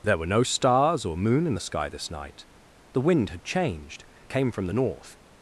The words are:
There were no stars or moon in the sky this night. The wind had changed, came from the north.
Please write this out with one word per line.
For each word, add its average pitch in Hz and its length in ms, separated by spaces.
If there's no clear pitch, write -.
There 101 140
were 82 100
no 104 140
stars 135 640
or 85 100
moon 113 300
in 151 80
the 92 80
sky 73 300
this 73 200
night. 73 360
The 127 80
wind 147 280
had 82 140
changed, 92 600
came 131 200
from 98 160
the 87 80
north. 110 460